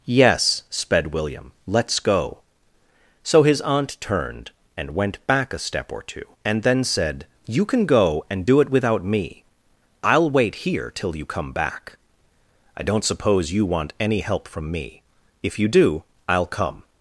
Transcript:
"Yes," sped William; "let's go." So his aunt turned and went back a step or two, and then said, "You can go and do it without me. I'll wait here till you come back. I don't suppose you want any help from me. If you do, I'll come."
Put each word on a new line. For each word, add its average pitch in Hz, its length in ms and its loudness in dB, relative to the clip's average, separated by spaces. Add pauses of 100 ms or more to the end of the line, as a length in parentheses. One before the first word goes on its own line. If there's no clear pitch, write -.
"Yes," 120 640 2
sped 78 440 -2
William; 73 400 -8 (140)
"let's 110 320 0
go." 87 400 0 (840)
So 156 200 6
his 147 180 4
aunt 143 400 -2
turned 60 500 -4 (240)
and 73 200 -8
went 98 320 -2
back 135 260 0
a 80 60 -8
step - 320 -8
or 53 100 -8
two, - 220 -14 (200)
and 107 200 0
then 127 200 2
said, 78 440 -4 (180)
"You 139 200 0
can 226 200 2
go 95 440 4
and 95 180 -2
do 135 160 6
it 135 80 2
without 117 340 0
me. 98 420 -4 (580)
I'll 147 260 4
wait 131 280 0
here 85 380 -4
till 85 220 -4
you 73 80 -8
come 78 260 -8
back. - 460 -8 (800)
I - 60 -10
don't 101 220 -2
suppose 95 480 0
you 104 120 2
want 82 340 -4
any 107 220 0
help 98 260 -4
from 78 240 -8
me. 73 320 -8 (400)
If - 160 -4
you 107 80 2
do, 113 360 4 (260)
I'll 90 160 2
come." 85 380 -6 (180)